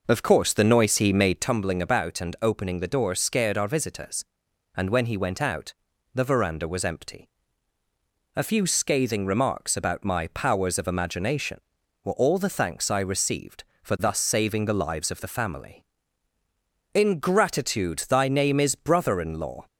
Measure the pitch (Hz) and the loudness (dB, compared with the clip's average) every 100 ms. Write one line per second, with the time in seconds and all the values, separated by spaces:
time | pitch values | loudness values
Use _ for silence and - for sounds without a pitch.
0 | - 117 - 180 87 - 104 120 107 - | 2 0 6 4 4 2 6 6 4 4
1 | 101 98 98 90 - 117 95 90 87 120 | 4 4 4 2 -2 -2 -2 -2 0 0
2 | 85 - 101 - 113 104 95 90 90 139 | -2 -6 -8 -2 -2 0 -4 -4 -2 0
3 | 104 92 - 131 110 101 104 156 92 - | 0 -2 -2 0 0 0 -2 -2 -4 -10
4 | 73 - - _ _ _ _ - 95 123 | -10 -10 -12 _ _ _ _ -4 0 0
5 | 120 101 92 95 143 78 - - _ _ | 0 -2 -4 -2 -4 -4 -10 -20 _ _
6 | _ 127 127 131 92 80 82 90 92 78 | _ -4 0 2 2 -2 -4 -2 -2 -4
7 | - - - _ _ _ _ _ _ _ | -12 -20 -20 _ _ _ _ _ _ _
8 | _ _ _ - 139 220 185 - - 143 | _ _ _ -6 0 0 2 0 0 2
9 | 123 110 95 101 131 73 - - 92 87 | 2 0 0 2 0 -2 -4 -2 -2 -2
10 | 101 90 82 - 139 101 92 - 92 90 | -2 -2 -4 -4 0 2 0 0 -2 -2
11 | 87 90 101 143 - - _ _ _ _ | -2 -2 -2 -2 -6 -10 _ _ _ _
12 | 101 - 127 185 190 - 101 - - 104 | -8 2 2 2 0 -2 -4 -2 -2 0
13 | 95 95 - 95 - - - _ - 98 | 0 -2 -2 -4 -8 -20 -20 _ -6 0
14 | 110 - - 113 107 107 107 101 78 80 | 0 0 0 0 0 0 0 0 -2 -4
15 | - - - - 110 73 52 - _ _ | -6 -8 -8 -6 -6 -6 -12 -20 _ _
16 | _ _ _ _ _ _ _ _ _ 202 | _ _ _ _ _ _ _ _ _ 2
17 | 208 165 180 190 196 - 127 110 90 80 | 2 2 2 2 2 0 -4 -2 -2 -4
18 | - 131 135 139 143 139 143 - - 170 | 0 2 2 2 2 2 2 0 2 2
19 | 135 95 80 80 73 62 - | 2 0 -2 -6 -8 -10 -16